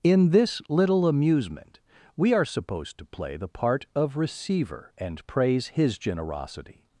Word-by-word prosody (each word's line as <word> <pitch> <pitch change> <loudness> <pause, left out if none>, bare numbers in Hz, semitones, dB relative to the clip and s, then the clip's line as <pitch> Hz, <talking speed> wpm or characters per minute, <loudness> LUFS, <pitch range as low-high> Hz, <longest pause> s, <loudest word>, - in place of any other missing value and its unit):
In 180 0 +6
this 215 +3 +4
little 185 +3 +3
amusement 145 - 0 0.4
we 210 +10 +4
are 210 -5 +4
supposed - - -7
to - - -17
play - - -10
the - - -9
part 125 +3 -1
of 145 0 -1
receiver 160 +1 -4
and 90 -4 -9
praise 130 -1 +1
his 145 -10 0
generosity. 80 -8 -8
150 Hz, 145 wpm, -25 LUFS, 125-180 Hz, 0.4 s, In